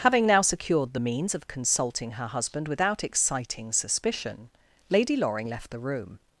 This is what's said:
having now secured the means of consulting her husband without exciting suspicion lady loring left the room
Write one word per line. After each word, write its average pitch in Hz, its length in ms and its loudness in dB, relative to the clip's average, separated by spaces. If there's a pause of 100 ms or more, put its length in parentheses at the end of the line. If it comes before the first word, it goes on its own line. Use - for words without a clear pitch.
having 247 240 6
now 202 160 8
secured 156 520 0
the 135 60 -2
means 120 380 0
of 151 140 -8
consulting 120 640 -2
her 117 140 -8
husband 147 420 -4
without 190 340 0
exciting 120 720 -2
suspicion - 760 -2 (420)
lady 240 280 4
loring 113 320 0
left 113 240 -8
the 117 80 -10
room 117 400 -6 (220)